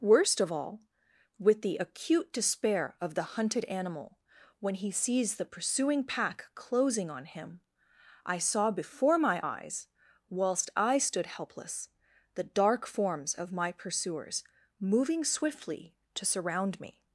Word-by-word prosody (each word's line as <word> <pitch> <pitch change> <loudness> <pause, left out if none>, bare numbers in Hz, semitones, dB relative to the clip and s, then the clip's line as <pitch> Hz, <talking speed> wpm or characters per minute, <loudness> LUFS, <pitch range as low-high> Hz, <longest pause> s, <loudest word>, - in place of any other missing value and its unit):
Worst 220 - +7
of 190 -3 +1
all, 165 +8 -6 0.6
with 215 +1 +5
the 200 -4 -2
acute 330 - 0
despair 215 -5 +2
of 175 -3 -5
the 180 +5 -4
hunted 225 +1 +1
animal 185 -1 -7 0.4
when 200 -2 -2
he 200 +2 -4
sees 235 +3 +2
the 180 - -4
pursuing 270 +12 +1
pack 255 - -2
closing 245 - +1
on 135 -2 -10
him, 160 +2 -14 0.7
I 180 0 -1
saw 210 +5 +3
before 290 - +2
my 295 - +3
eyes - - -6 0.4
whilst 185 -1 +1
I 245 +7 +4
stood 275 - +1
helpless - - -8 0.5
the - - -4
dark 210 +4 +3
forms 175 - -1
of 175 +2 -8
my 175 -1 -1
pursuers 180 -2 -3 0.3
moving 260 +11 +2
swiftly 295 - -2 0.2
to 195 - -3
surround 185 0 +1
me. - - -16
200 Hz, 140 wpm, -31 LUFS, 180-245 Hz, 0.7 s, Worst